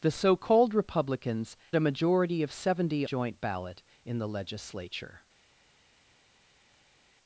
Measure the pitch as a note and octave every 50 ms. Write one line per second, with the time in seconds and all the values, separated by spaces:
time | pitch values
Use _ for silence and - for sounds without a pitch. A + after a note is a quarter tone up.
0 | - D#3+ - - - G3 F#3 - - - A3+ A3+ B3 A#3 G#3 G#3+ F#3 - - E3+
1 | C#3+ C3+ C3 B2+ - B2 A2+ A2 A2+ - - _ _ - - D#3+ D#3 D3 C3+ -
2 | E3 E3+ F3+ F#3 F3+ E3+ F3 E3 D3+ C#3 - - - F#3+ F3+ E3+ F3+ D#3+ D3+ D3
3 | C#3 B2+ C#3+ B2+ B2 A#2 G#2+ _ - A2 F#2+ F#2 F2+ F2+ F#2 - _ _ _ _
4 | _ A#2 A#2+ A#2 A2 G#2+ G#2+ G2+ F#2+ - G#2+ G#2 - - - G2 F2+ - - -
5 | - - - - _ _ _ _ _ _ _ _ _ _ _ _ _ _ _ _
6 | _ _ _ _ _ _ _ _ _ _ _ _ _ _ _ _ _ _ _ _
7 | _ _ _ _ _